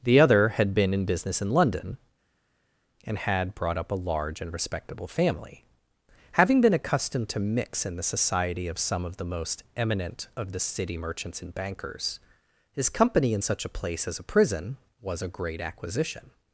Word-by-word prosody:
The 125 +2 +8
other 110 -9 +9
had 105 -2 +1
been 100 -2 +3
in 95 -1 0
business 90 -2 -1
in - - -2
London, - - +2 1.1
and 105 -2 -4
had 95 0 -1
brought 85 -3 -2
up 85 +4 -5
a 100 -2 -2
large 80 -3 -3
and 85 - -7
respectable - - -6
family. - - -1 0.7
Having 250 +9 +7
been 230 -4 +8
accustomed 135 -7 0
to - - -3
mix 110 +4 -1
in 90 -3 -6
the 90 - -7
society 90 0 +1
of 85 - -7
some 90 - 0
of 90 +3 -9
the 95 - -7
most 85 -2 -4
eminent 110 -7 -3
of 95 - -7
the 90 - -5
city 85 - -2
merchants 85 +1 -7
and 90 0 -12
bankers, 95 0 -5 0.5
his 135 -2 +2
company 170 - +3
in 100 - -2
such - - -1
a - - -7
place 85 -1 -4
as - - -5
a - - -14
prison 195 - +2 0.2
was 95 -3 -5
a 95 - -4
great 85 -2 -6
acquisition. - - -5
95 Hz, 180 wpm, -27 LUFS, 85-110 Hz, 1.1 s, other